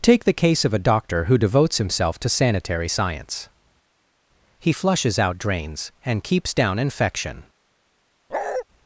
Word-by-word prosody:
Take 235 -1 +6
the 195 - +4
case 165 -3 +3
of - - +1
a 110 - +2
doctor 90 -4 +1
who 130 - +5
devotes 135 +8 +3
himself 90 -6 0
to 125 - -2
sanitary 95 -9 +1
science. - - -3 1.1
He 165 - +1
flushes 155 - +1
out 90 0 +1
drains, 85 -6 -5
and 115 -5 -2
keeps 180 -1 0
down 115 - +1
infection. 140 +1 -2
115 Hz, 135 wpm, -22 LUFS, 90-150 Hz, 1.1 s, Take